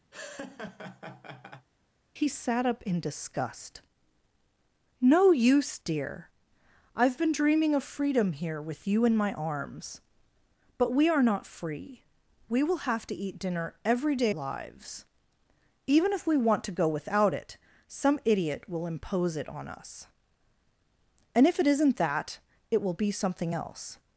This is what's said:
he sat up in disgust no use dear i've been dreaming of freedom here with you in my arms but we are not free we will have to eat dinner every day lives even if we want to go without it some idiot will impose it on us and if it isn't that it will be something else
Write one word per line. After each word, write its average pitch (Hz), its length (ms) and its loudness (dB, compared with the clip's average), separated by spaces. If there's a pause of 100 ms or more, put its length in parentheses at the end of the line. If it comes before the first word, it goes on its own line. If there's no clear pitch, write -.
(2250)
he 302 120 0
sat 247 360 -2
up 240 200 -2
in 175 140 -2
disgust - 840 -8 (1200)
no 349 300 8
use 262 440 4
dear 151 540 -6 (640)
i've 254 240 2
been 320 120 2
dreaming 302 440 2
of 277 80 0
freedom 254 500 0
here 156 260 -6
with 151 280 -10
you 214 180 2
in 226 100 4
my 208 200 0
arms 147 680 -8 (800)
but 247 160 0
we 311 160 4
are 302 100 2
not 220 240 2
free 165 600 -10 (440)
we 247 140 2
will 302 260 0
have 226 200 -2
to 214 60 -6
eat 196 240 -6
dinner 175 360 -4 (100)
every 262 300 2
day 233 200 2
lives 135 800 -8 (800)
even 330 260 4
if - 140 -4
we 311 100 2
want 226 280 2
to 180 140 -6
go 170 80 2
without 185 460 0
it - 240 -10 (300)
some 285 380 0
idiot 185 440 0
will 170 160 -6
impose 175 500 -2
it 147 140 -6
on 143 180 -12
us - 400 -16 (1300)
and 254 120 8
if 359 120 2
it 262 80 4
isn't 285 300 4
that 151 440 -2 (300)
it 220 120 2
will 185 180 -2
be 208 100 0
something 180 440 -4
else - 460 -10 (180)